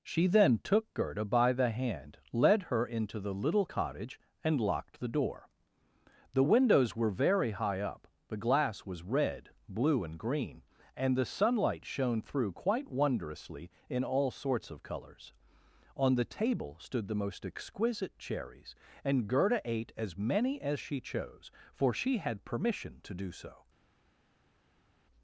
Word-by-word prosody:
She 170 +2 +2
then 175 - +7
took 215 +2 +2
Gerda 105 +1 -2
by 120 +4 +4
the 125 -1 +2
hand, 110 - -4 0.2
led 200 - +6
her 120 -8 0
into 110 -2 -4
the 100 -1 -4
little 170 - +2
cottage, 115 - -5 0.2
and 155 -5 +3
locked 100 -4 -2
the - - -3
door. - - -2 0.8
The 135 0 +5
windows 210 - +6
were 115 -2 +1
very 120 - +2
high 100 -1 -1
up; 100 - -6 0.2
the 110 - -5
glass 125 0 +1
was 90 -3 -7
red, 135 +11 -1 0.2
blue, 130 - +2
and 80 +1 -9
green, 135 +4 -3 0.3
and 130 0 +1
the 130 - +3
sunlight 220 - +1
shone 120 -5 -1
through 120 -10 -2
quite 230 - -1
wondrously 130 - -2 0.2
in 125 +1 -1
all 135 0 +1
sorts 130 -3 -3
of - - -12
colors. - - -10 0.6
On 130 -1 +4
the 120 -1 +2
table 215 - -2
stood 110 +1 -4
the 110 - -2
most 100 -1 -4
exquisite 215 -3 -3
cherries, - - -8 0.3
and 135 -5 +1
Gerda 200 - +3
ate 115 -1 -3
as 105 -6 -5
many 220 - +1
as 145 0 -1
she 140 -3 -5
chose, - - -7 0.2
for 130 -3 +2
she 255 -2 0
had 115 - -4
permission 235 -2 -3
to 100 - -11
do 95 -1 -6
so. - - -15
125 Hz, 155 wpm, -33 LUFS, 110-160 Hz, 0.8 s, then